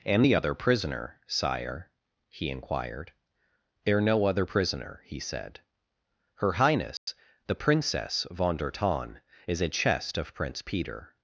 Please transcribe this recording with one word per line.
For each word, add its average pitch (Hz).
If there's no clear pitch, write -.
"And 104
the 127
other 76
prisoner, 71
sire?" 64
he -
inquired. 65
"There 104
no 107
other 95
prisoner," 87
he 73
said. -
"Her 98
highness, 117
the -
Princess -
von 90
der 73
Tann, 69
is 85
a 82
chest -
of 78
Prince -
Peter. 65